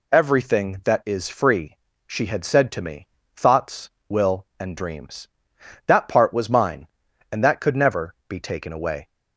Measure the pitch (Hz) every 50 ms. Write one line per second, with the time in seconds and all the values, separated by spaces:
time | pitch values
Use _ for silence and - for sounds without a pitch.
0 | _ _ 139 160 160 139 139 131 127 - 117 104 98 98 95 98 _ 110 110 -
1 | _ 107 101 95 90 - - - 139 135 117 92 78 76 _ _ _ _ _ _
2 | _ _ - - 113 90 92 90 - - - 143 135 113 - - 90 82 76 71
3 | - _ _ _ _ _ _ - - 127 127 135 - - - - - - _ _
4 | _ _ 101 107 101 95 95 92 - _ _ _ 98 92 85 - 92 85 80 73
5 | 64 - - - - _ _ _ _ _ _ _ - - - _ _ - 98 -
6 | - - - 123 117 - - 117 113 101 123 123 107 87 76 71 76 _ _ _
7 | _ _ _ _ _ _ - 107 110 143 147 - - 156 127 135 143 135 98 87
8 | 82 87 _ _ _ _ 98 92 - - 90 80 - 85 80 80 82 82 78 73
9 | - _ _ _ _ _ _